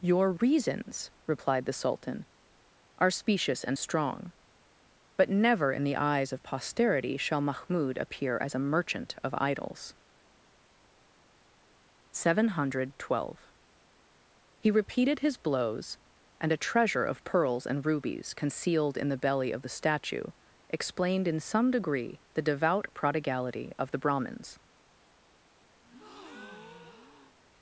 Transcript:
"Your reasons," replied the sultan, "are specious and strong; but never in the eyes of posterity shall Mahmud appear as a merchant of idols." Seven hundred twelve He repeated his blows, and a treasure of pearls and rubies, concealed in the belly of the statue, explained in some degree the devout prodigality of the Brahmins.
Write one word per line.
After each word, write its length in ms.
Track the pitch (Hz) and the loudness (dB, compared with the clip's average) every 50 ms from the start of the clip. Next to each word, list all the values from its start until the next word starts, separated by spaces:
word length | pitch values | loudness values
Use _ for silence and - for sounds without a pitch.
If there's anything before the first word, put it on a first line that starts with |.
| 180 | 4
"Your 280 | 175 175 180 190 190 | 4 4 6 4 4
reasons," 800 | 180 170 233 254 302 311 - - 135 - - - - - - - - - _ | 2 2 4 4 4 4 2 0 -2 -2 -6 -10 -10 -12 -12 -12 -16 -12 _
replied 380 | - 156 - - 139 135 131 131 | -2 -2 0 2 0 0 2 0
the 140 | 135 131 - | -2 -4 0
sultan, 460 | - 131 123 - - 127 127 - - _ _ _ _ _ _ _ _ _ _ _ _ _ _ | -2 -2 -2 -2 -6 -8 -8 -8 -10 _ _ _ _ _ _ _ _ _ _ _ _ _ _
"are 140 | - 180 185 | 2 2 2
specious 520 | 185 - - - 208 180 - - 131 - - | 2 0 0 0 2 2 2 -2 -2 -2 -2
and 140 | - 135 | -4 -4
strong; 560 | - - - - 160 151 131 - - - 180 - _ _ _ _ _ _ _ _ _ _ _ _ _ _ _ _ | -4 -2 -2 0 0 0 0 -4 -6 -12 -14 -16 _ _ _ _ _ _ _ _ _ _ _ _ _ _ _ _
but 120 | - 190 - | 2 2 4
never 440 | 196 202 220 240 240 180 151 135 131 | 4 4 4 4 4 4 2 0 2
in 100 | - 143 | 0 0
the 140 | 143 143 | 0 0
eyes 340 | - 147 147 147 139 139 135 | 0 2 2 2 2 0 -2
of 100 | 135 - | -4 -8
posterity 760 | - - - 131 - - - - 233 233 170 135 123 127 131 | -6 -6 -6 -6 -6 -4 0 2 2 4 4 2 0 -2 -4
shall 240 | 135 - - 156 147 | -4 -2 0 0 2
Mahmud 560 | 143 143 135 - - - 180 175 147 131 131 | 2 0 0 -4 -4 -2 0 0 0 0 -2
appear 400 | - - - - - 139 131 120 | -4 -6 -6 -4 -4 -2 0 0
as 180 | - - 147 - | 0 -2 -2 -2
a 80 | 131 139 | -2 0
merchant 540 | 139 151 170 170 - - 92 - - - - - | 2 2 0 0 0 -4 -6 -6 -8 -10 -6 -6
of 100 | 131 123 | -4 -2
idols." 580 | - 131 139 143 - - - - - - - - _ _ _ _ _ _ _ _ _ _ _ _ _ _ _ _ _ _ _ _ _ _ _ _ _ _ _ _ _ _ _ _ _ _ _ _ _ _ _ _ _ _ _ - | 0 0 0 0 -2 -4 -10 -10 -12 -14 -16 -18 _ _ _ _ _ _ _ _ _ _ _ _ _ _ _ _ _ _ _ _ _ _ _ _ _ _ _ _ _ _ _ _ _ _ _ _ _ _ _ _ _ _ _ -12
Seven 360 | - - 170 165 202 220 226 | 0 2 4 4 4 2 2
hundred 480 | 185 160 143 135 131 131 131 135 - | 2 0 0 0 0 0 -2 -2 -6
twelve 540 | - - - 127 113 69 - - - - - _ _ _ _ _ _ _ _ _ _ _ _ _ _ _ _ _ _ _ _ _ _ | -12 -2 -2 0 0 0 -4 -8 -14 -20 -20 _ _ _ _ _ _ _ _ _ _ _ _ _ _ _ _ _ _ _ _ _ _
He 100 | - 214 | 2 4
repeated 480 | 202 214 202 - - 254 247 269 294 - | 4 4 2 2 0 2 2 2 2 0
his 180 | 269 302 254 | 0 -2 -2
blows, 600 | - - 156 139 127 120 113 110 135 147 - - - _ _ _ _ _ _ _ _ | 0 -2 0 0 2 0 0 -2 -4 -8 -10 -14 -16 _ _ _ _ _ _ _ _
and 140 | - 160 160 | 0 0 0
a 100 | - - | 0 -2
treasure 400 | - - 233 233 202 - 127 113 | 0 2 4 2 4 2 0 0
of 220 | - 135 - _ | 0 -2 -6 _
pearls 420 | - - 180 156 131 120 123 - | 0 2 2 4 4 0 -2 -2
and 180 | - 135 143 135 | -2 -4 0 2
rubies, 480 | 156 156 147 - 120 69 53 - - - | 0 0 0 0 -4 -4 -4 -8 -10 -6
concealed 640 | - 151 143 - - - 180 170 156 151 147 135 | -4 -4 -4 -4 -2 0 2 2 2 2 0 0
in 120 | - - 143 | 0 0 0
the 80 | 139 | 0
belly 340 | 131 - 135 139 135 131 127 | 0 0 0 2 2 0 0
of 120 | - 127 - | -2 -4 -6
the 120 | 131 - | -8 -10
statue, 520 | - - 156 151 147 - - - - - - - _ _ - - _ _ _ | 0 2 2 2 2 0 -4 -6 -6 -6 -8 -12 _ _ -20 -20 _ _ _
explained 580 | - - - - - - 180 180 190 190 190 | -6 -4 -4 -6 -2 0 0 2 2 2 2
in 140 | 175 160 156 | 2 0 0
some 300 | - - - 214 240 254 | -2 0 2 2 4 4
degree 500 | 247 240 185 156 143 131 117 - - - _ _ _ | 2 2 0 0 -2 -2 -2 -6 -10 -14 _ _ _
the 60 | 160 | 0
devout 460 | 147 151 147 139 160 160 180 208 - - - | 0 0 2 2 2 2 2 2 -2 -6 -6
prodigality 800 | - - 143 147 160 147 139 131 127 127 127 - 113 123 - - | 0 0 0 0 2 0 0 -2 0 -2 -4 -4 -6 -8 -8 -4
of 140 | - 131 131 | -4 -4 -2
the 80 | - 143 | -2 0
Brahmins. 600 | - 147 143 139 123 - - - - - - - _ _ _ _ _ _ _ _ _ _ _ _ _ _ _ _ _ _ _ _ _ _ _ _ _ 240 240 262 427 427 - 403 381 311 285 - - 202 202 214 214 190 175 170 160 160 - 226 247 277 285 277 277 131 131 _ _ _ _ _ | 0 2 2 2 -2 -4 -6 -12 -14 -16 -18 -20 _ _ _ _ _ _ _ _ _ _ _ _ _ _ _ _ _ _ _ _ _ _ _ _ _ -20 -20 -20 -20 -20 -20 -20 -18 -18 -18 -16 -16 -16 -18 -18 -18 -20 -20 -20 -20 -20 -20 -20 -20 -20 -20 -20 -20 -20 _ _ _ _ _ _